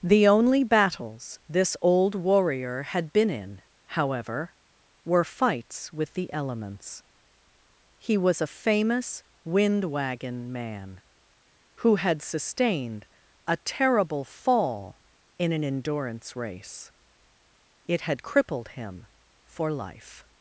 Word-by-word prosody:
The 205 Hz, +3 st, +7 dB
only 240 Hz, +7 st, +7 dB
battles 185 Hz, -, +2 dB
this 185 Hz, +2 st, +2 dB
old 185 Hz, +3 st, +4 dB
warrior 160 Hz, -10 st, +1 dB
had 165 Hz, 0 st, -3 dB
been 215 Hz, 0 st, +4 dB
in, 100 Hz, -, -8 dB, 0.2 s
however, 135 Hz, 0 st, -3 dB, 0.5 s
were 175 Hz, 0 st, +3 dB
fights 195 Hz, -, -2 dB
with 155 Hz, -1 st, -5 dB
the 180 Hz, -1 st, -5 dB
elements. 115 Hz, -9 st, -7 dB, 0.9 s
He 220 Hz, -2 st, 0 dB
was 180 Hz, -3 st, +2 dB
a 155 Hz, -2 st, -3 dB
famous 225 Hz, +3 st, 0 dB, 0.2 s
"wind 200 Hz, +3 st, +2 dB
wagon" 125 Hz, -5 st, -5 dB
man 100 Hz, -6 st, -10 dB, 0.8 s
who 225 Hz, -2 st, +7 dB
had 170 Hz, -5 st, 0 dB
sustained 150 Hz, -, -2 dB, 0.4 s
a 170 Hz, 0 st, +1 dB
terrible 200 Hz, -, +1 dB
fall 130 Hz, -, -1 dB, 0.4 s
in 170 Hz, -2 st, 0 dB
an 155 Hz, -2 st, -1 dB
endurance 135 Hz, -4 st, -5 dB
race. 110 Hz, -7 st, -10 dB, 0.9 s
It 170 Hz, -1 st, -1 dB
had 140 Hz, -5 st, -2 dB
crippled 140 Hz, -, -1 dB
him 100 Hz, -7 st, -12 dB, 0.4 s
for 160 Hz, -2 st, -4 dB
life. 140 Hz, -5 st, -10 dB
155 Hz, 110 wpm, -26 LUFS, 125-195 Hz, 0.9 s, The